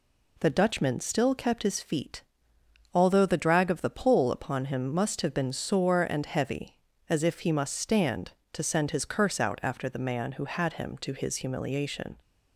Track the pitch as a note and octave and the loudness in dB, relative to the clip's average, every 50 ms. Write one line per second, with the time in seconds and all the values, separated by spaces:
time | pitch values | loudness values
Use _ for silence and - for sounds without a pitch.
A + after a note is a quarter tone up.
0 | _ _ _ _ _ _ _ _ - D#3+ C3+ - F#3+ A3+ - - D#3+ C3+ B2 - | _ _ _ _ _ _ _ _ 2 4 6 6 4 4 2 2 0 0 0 0
1 | - - - - A#3 C4 C4 - - A#3+ A#3 - - G3+ - - - - E3+ C3+ | -4 -2 0 2 2 2 2 0 0 -2 -2 0 -2 -2 -2 -2 -6 -4 -4 -4
2 | - - - - _ _ _ _ _ _ _ _ _ _ _ _ _ _ - F3+ | -4 -6 -14 -18 _ _ _ _ _ _ _ _ _ _ _ _ _ _ 4 4
3 | F3+ F#3 F#3+ G3 G3 F3+ F3+ D3+ - E3 E3 F3+ F#3 F3+ F3 D#3+ - B2 - - | 6 6 6 6 6 4 2 2 4 4 4 4 4 2 0 -2 -2 -6 -6 0
4 | - B3+ B3+ F#3 C3 B2 - - - - C#3 C3 C3 C#3 C#3 B2+ B2+ C3+ C#3+ F3 | 4 4 6 6 4 2 0 -2 -4 -4 -4 -2 -2 -2 -2 -2 -2 -2 0 0
5 | G#3 A3 - - - D#3 - - C3+ B2+ C3 - - - G3+ F#3+ F3+ F3+ F3+ F3 | 0 -2 -2 -4 -4 -2 0 0 -2 -2 -4 -6 -4 0 0 2 2 4 2 2
6 | E3+ - - D3 D3 - - D#3+ C3 - - - - - _ _ _ _ _ _ | 2 0 -2 -4 -4 -2 -2 -2 -2 -2 -4 -8 -8 -14 _ _ _ _ _ _
7 | _ _ E3 D3 D#3 E3+ - - - F3+ D#3 D3 C#3 - - - - - A3+ G#3+ | _ _ -2 2 2 0 -2 0 -2 0 0 0 -2 -4 -6 -8 -2 0 2 2
8 | F3+ C3+ G#2+ - F2+ - _ _ _ _ - - D#3+ - - D#3+ D3 C#3+ - C#3 | 4 2 0 -4 -8 -12 _ _ _ _ -10 -6 -4 -2 0 0 0 0 -2 -4
9 | - _ - - G#3 F#3+ - - B2+ G#2 - - - B2+ B2 - - C3 - B2+ | -4 _ 0 0 0 0 2 0 -2 -2 -2 -4 -6 -6 -6 -4 -8 -6 -6 -4
10 | C3 B2+ B2 A#2+ A#2 C3 C3+ - C#3+ - - - F3 E3 - - C3 - - - | -4 -4 -4 -4 -4 -6 -6 -8 -8 -6 -4 -2 -2 -2 -2 -6 -8 -8 -8 -8
11 | - - C3+ - C3+ C3 - - - C3 B2+ - - B2 C3 C#3+ C#3+ C#3 - - | -8 -8 -6 -4 -6 -6 -4 -4 -6 -6 -4 -4 -4 -4 -4 -4 -4 -4 -6 -8
12 | - - - - _ _ _ _ _ _ _ | -10 -10 -12 -16 _ _ _ _ _ _ _